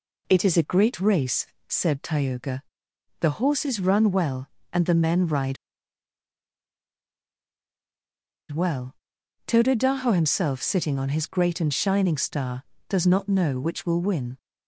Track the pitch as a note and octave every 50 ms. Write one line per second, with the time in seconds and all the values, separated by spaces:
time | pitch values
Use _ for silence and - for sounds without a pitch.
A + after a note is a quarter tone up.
0 | _ _ _ _ _ _ F#3+ F3+ - F#3+ D#3+ F3 D3+ - - F#3 G#3 A#3+ - -
1 | F#3 G#3 G#3 E3 C3 B2+ - - - _ _ _ _ _ - - - E3+ C#3+ C#3+
2 | - - D#3 D3 C#3 C3 B2+ B2 - C#3 C3 C3+ _ _ _ _ _ _ _ _
3 | _ _ _ _ - D#3 C#3 - A#3 C#4+ D4 C#4+ - C#4+ A3+ G3+ F3+ F#3 G3 G#3+
4 | A3 G#3 F3 F#3+ E3+ C#3+ C3 C3 C3+ _ _ - - _ - F3+ F3 F3 E3+ E3
5 | E3 D#3+ E3+ F3+ F#3 D#3+ D3+ C#3 C3+ C3+ C3+ - _ _ _ _ _ _ _ _
6 | _ _ _ _ _ _ _ _ _ _ _ _ _ _ _ _ _ _ _ _
7 | _ _ _ _ _ _ _ _ _ _ _ _ _ _ _ _ _ _ _ _
8 | _ _ _ _ _ _ _ _ _ - C#3+ D#3 F3+ F3+ D3 B2+ B2+ B2+ _ _
9 | _ _ _ _ _ _ _ _ _ - - A#3 A#3 C4 C4+ A3 B3+ C4 C4+ C4+
10 | B3+ B3+ G3+ F3 D#3+ D3 - - F3+ D3 C3 C3 - - - F#3 - D#3 C#3 C3+
11 | C3+ C3+ C#3+ D#3+ - - - F#3 F3 F3 E3 - E3 D3+ C#3+ - - G3+ F#3+ G3+
12 | F#3+ F3+ D#3+ C#3 - - - D3 C3 B2+ B2 B2+ - _ - - _ _ - F#3
13 | E3 F3+ F3+ G3 - - G3 F#3+ F3+ D3 C3 B2+ C3 E3 - - - F3 E3+ F3
14 | F3 G3+ F#3+ D3 B2 A#2+ B2+ _ _ _ _ _ _